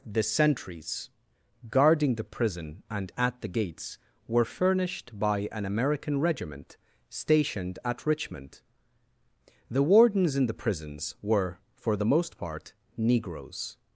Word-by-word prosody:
The 110 Hz, -1 st, 0 dB
sentries 110 Hz, -, 0 dB, 0.6 s
guarding 145 Hz, 0 st, +5 dB
the 110 Hz, -, -4 dB
prison 85 Hz, -12 st, -4 dB
and 95 Hz, -4 st, -5 dB
at 125 Hz, 0 st, 0 dB
the 110 Hz, -, -4 dB
gates 95 Hz, -3 st, -4 dB, 0.3 s
were 120 Hz, +1 st, +3 dB
furnished 185 Hz, -, -1 dB
by 105 Hz, -1 st, +1 dB
an 105 Hz, -2 st, -4 dB
American 140 Hz, +8 st, 0 dB
regiment 130 Hz, -, -3 dB, 0.3 s
stationed 120 Hz, -13 st, +1 dB
at 120 Hz, 0 st, -3 dB
Richmond. 155 Hz, -, -3 dB, 1.1 s
The 135 Hz, +3 st, +2 dB
wardens 195 Hz, -, +6 dB
in 135 Hz, -2 st, +3 dB
the 110 Hz, -, -3 dB
prisons 80 Hz, -, -4 dB
were, 100 Hz, -4 st, 0 dB, 0.2 s
for 110 Hz, -2 st, -1 dB
the 105 Hz, 0 st, -2 dB
most 160 Hz, +9 st, +2 dB
part, -, -, -8 dB, 0.2 s
negroes. 115 Hz, -7 st, -1 dB
115 Hz, 125 wpm, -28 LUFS, 100-150 Hz, 1.1 s, wardens